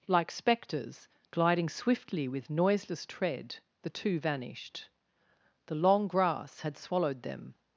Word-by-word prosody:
Like 175 -3 +4
spectres, 235 -1 -1 0.2
gliding 170 0 +4
swiftly 195 - 0
with 130 -1 -6
noiseless 190 +6 +2
tread, - - -4 0.2
the - - -5
two 185 -6 -1
vanished. 145 -6 -5 0.8
The 160 - -4
long 195 +5 +5
grass 180 -6 +1
had 155 -2 -5
swallowed 155 -9 -1
them. 65 - -9
170 Hz, 125 wpm, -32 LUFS, 150-190 Hz, 0.8 s, long